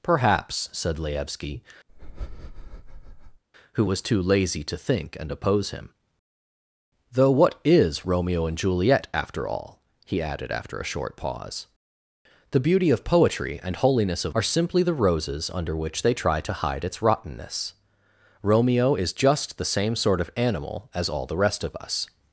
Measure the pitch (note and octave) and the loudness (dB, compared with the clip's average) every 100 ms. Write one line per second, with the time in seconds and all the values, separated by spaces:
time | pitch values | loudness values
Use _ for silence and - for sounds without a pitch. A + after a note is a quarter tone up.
0 | - E3 A#2 F#2 - - - - F2 D2+ | 2 4 4 4 0 -6 -6 -4 -4 -2
1 | D#2 D2 C#2+ - D2 A2+ - - _ - | -4 -4 -6 -8 -8 -8 -14 -20 _ -16
2 | - - - - - - - - - - | -14 -10 -10 -10 -12 -14 -14 -14 -16 -16
3 | - - - - _ - _ - G2+ F#2+ | -16 -18 -20 -20 _ -20 _ -2 0 0
4 | - G#2 F2+ G2 F#2 D#2 D2 E2+ - B2 | 0 0 4 4 2 -2 -6 -6 -2 -2
5 | D2 - D2+ - G2+ G2+ G2 - - _ | -2 -10 -8 -2 2 2 0 -8 -14 _
6 | _ _ _ _ _ _ _ _ _ _ | _ _ _ _ _ _ _ _ _ _
7 | _ A#2+ C3+ C3+ E3+ - C#3 E3+ F2+ C#2+ | _ 2 4 6 4 4 4 6 4 0
8 | F#2 F2+ F2 F2 E2 E2 G2 F2+ G2+ C3+ | 0 0 2 0 0 0 0 2 2 2
9 | - D2+ D2 - G#1 G#1+ G1+ - _ _ | 0 -6 -6 -6 -6 -6 -8 -20 _ _
10 | - F#2 D#2 C#2 B1+ A#1 - G1+ - - | -4 -4 -2 -6 -6 -8 -8 -10 -6 -6
11 | B1 - C#2+ B1 G1+ - - _ _ _ | -6 -6 -6 -6 -10 -12 -14 _ _ _
12 | _ _ _ _ _ C#3+ C3 F#3 F3 B2 | _ _ _ _ _ 0 4 4 4 2
13 | - F3 C3 - C2+ D2 F#2 - C3 C3 | 4 4 4 2 -6 -6 -6 0 2 4
14 | G2 E2+ E2+ - - E3 E3+ F3+ F3 D#3 | 2 0 -2 -2 0 0 2 2 0 2
15 | G2 E2 D2 D2 - F2+ E2 D#2+ D#2+ - | 2 2 -2 -6 -6 -4 -4 -4 -4 0
16 | A#2 B2 F2 D#2+ - F#2 D2+ C#2 E2+ - | 0 2 0 0 -2 -4 -4 -2 -6 0
17 | A2 A2+ - A#1+ D#2+ - - _ _ _ | 2 2 -2 -12 -10 -8 -8 _ _ _
18 | _ _ _ _ G2 A2 B2 B2 B2 C3 | _ _ _ _ 2 4 4 4 2 2
19 | F2+ - C3+ D3 - - - G#2 G#2 A2+ | -2 2 2 2 -4 -6 -2 0 0 0
20 | G#2+ F2 E2+ - B2 F2+ C#2+ - - F2+ | 2 2 0 0 0 0 -4 -10 -6 -4
21 | - D2 - D#2+ G#2 - E2 - - - | -2 -4 -4 2 2 0 -6 -8 -8 -6
22 | - _ _ | -8 _ _